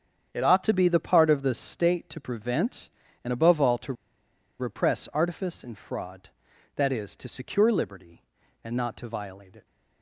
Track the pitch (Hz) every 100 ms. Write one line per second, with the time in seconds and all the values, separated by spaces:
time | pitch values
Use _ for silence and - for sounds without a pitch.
0 | _ _ _ 123 131 185 - 185 180 165
1 | - 170 160 143 135 123 - - 175 180
2 | - 147 - 117 113 127 226 - - _
3 | _ _ 120 123 165 156 135 120 - 127
4 | _ _ _ _ _ _ 120 - 160 123
5 | - 151 175 - 185 - 131 110 - 117
6 | 90 95 - _ _ _ _ - 139 120
7 | 101 - - - - - 220 202 104 95
8 | 87 82 _ _ _ _ 117 120 120 -
9 | 117 107 101 95 98 101 _ _ _ _